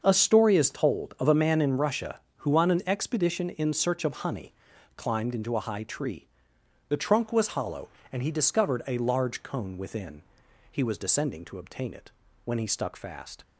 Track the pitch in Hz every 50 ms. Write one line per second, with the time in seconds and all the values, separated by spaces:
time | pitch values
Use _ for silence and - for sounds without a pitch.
0 | - 196 190 - - - 220 220 226 214 202 170 139 - - - - 143 110 90
1 | 73 - - - 139 139 147 156 156 160 160 156 151 139 131 131 147 143 127 -
2 | 90 80 - - _ _ _ _ - 147 143 160 170 180 180 170 185 185 202 208
3 | - - - 214 175 175 170 - 175 180 - - 156 151 151 - - 175 175 -
4 | - 151 135 - - 175 117 92 - - _ _ _ _ - - - _ _ -
5 | - 127 113 110 110 123 120 110 107 120 120 110 - 120 104 104 110 - - -
6 | 147 120 92 76 - _ _ _ _ _ _ _ _ _ _ _ _ _ 151 143
7 | - - 208 233 226 - 233 226 214 - - 143 120 98 80 69 71 - - -
8 | - - - 123 123 156 147 156 147 - - 220 214 156 131 120 - - 127 120
9 | 120 120 123 131 127 123 - - - - - 117 104 95 92 90 95 92 - 110
10 | 95 80 76 73 _ _ _ _ _ _ - _ - - - 139 131 117 104 -
11 | 101 92 - 143 151 147 - 82 87 - - 92 87 - - - 131 110 - -
12 | - - _ _ _ _ _ _ _ - 120 117 110 104 - - 101 90 - -
13 | - 92 80 69 71 - - - - _ _